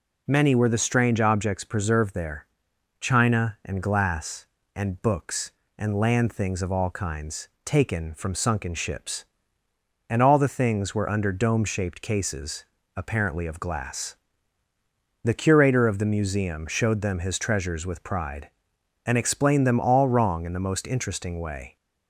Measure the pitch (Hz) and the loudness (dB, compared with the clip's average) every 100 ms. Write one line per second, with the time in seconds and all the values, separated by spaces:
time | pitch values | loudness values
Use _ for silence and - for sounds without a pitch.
0 | _ _ - 143 147 123 120 113 - 127 | _ _ 0 4 4 6 4 2 2 2
1 | 123 113 107 107 107 95 - 110 101 113 | 4 4 4 2 0 -4 -4 -2 2 2
2 | 104 95 80 73 _ _ _ _ _ _ | 0 -4 -8 -10 _ _ _ _ _ _
3 | - 127 120 117 113 - - 95 98 101 | 0 2 4 2 0 -6 -8 -4 0 2
4 | 98 80 - - _ _ _ - 101 90 | 2 -2 -6 -14 _ _ _ -6 -6 -2
5 | 113 90 - - - _ _ - 107 101 | -2 -2 -4 -8 -10 _ _ -6 -4 0
6 | 113 120 117 - 95 92 92 95 90 - | 2 2 0 -2 -4 -2 -2 -2 -2 -4
7 | 90 76 76 - - _ - 151 131 87 | -6 -6 -10 -12 -14 _ -2 0 0 -2
8 | 80 78 95 90 123 107 90 85 - 67 | -6 -6 -6 -2 0 -2 -4 -6 -6 -8
9 | - - - _ _ _ _ _ _ _ | -8 -12 -12 _ _ _ _ _ _ _
10 | _ 117 131 147 139 - 123 107 98 110 | _ 4 6 6 2 0 0 0 -2 -2
11 | 98 107 101 92 113 113 104 - 90 - | -2 0 -2 0 0 2 0 -2 -6 -6
12 | - 104 95 67 73 - - _ _ - | -4 -4 -4 -8 -10 -12 -16 _ _ -12
13 | - 110 101 78 82 78 90 78 65 - | -4 -2 -2 -2 -6 -6 -6 -6 -8 -10
14 | - - _ _ _ _ _ _ _ _ | -12 -14 _ _ _ _ _ _ _ _
15 | _ _ 117 110 160 156 139 127 117 98 | _ _ -2 2 6 8 6 6 2 2
16 | 107 104 98 101 92 78 78 - 113 107 | 0 0 0 -2 -4 -6 -6 -2 0 0
17 | 101 90 92 - - 104 90 82 90 85 | -2 -2 -4 -4 -2 -2 -2 -6 -6 -8
18 | - 95 73 71 - _ _ _ _ _ | -6 -6 -6 -10 -16 _ _ _ _ _
19 | - 120 - - 143 143 131 120 - 131 | -2 0 0 0 2 4 4 2 4 4
20 | 135 120 107 82 85 90 95 95 - 127 | 4 4 2 0 -4 -4 -2 -4 -4 -4
21 | - - 92 85 82 69 65 _ _ _ | -4 -6 -6 -6 -6 -8 -12 _ _ _